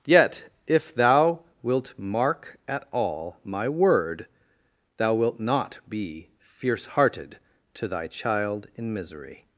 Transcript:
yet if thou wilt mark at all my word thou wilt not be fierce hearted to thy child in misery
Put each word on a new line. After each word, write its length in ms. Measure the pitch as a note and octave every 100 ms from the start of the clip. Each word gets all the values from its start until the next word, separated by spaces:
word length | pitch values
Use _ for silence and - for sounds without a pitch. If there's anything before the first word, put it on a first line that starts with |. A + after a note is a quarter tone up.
yet 400 | - E3+ B2 - - _ -
if 260 | D#3 -
thou 480 | A#2+ A#2+ C#3 D#3+ E3 _ _
wilt 300 | A#2+ C3 B2+
mark 600 | - G2 A2 C3+ E3 - - -
at 200 | C3+ -
all 460 | B2 G2+ D#2 E2+ -
my 260 | - F#2+ A#2
word 560 | D#3 F#3+ A#2+ E2 E2 - _ _ _ _ _ _ -
thou 160 | A2
wilt 260 | A2+ A#2 -
not 380 | A2 C3+ - - -
be 420 | G#2+ F#2 D#2+ - _
fierce 460 | _ _ B2+ A2
hearted 520 | - - C3+ - C#2+ - _ _ _
to 160 | - G#2+
thy 180 | F2+ E2
child 600 | - A#2 G#2 G#2 G#2 G#2
in 180 | - A2+
misery 520 | G#2+ D#2+ D#2 C2+ - _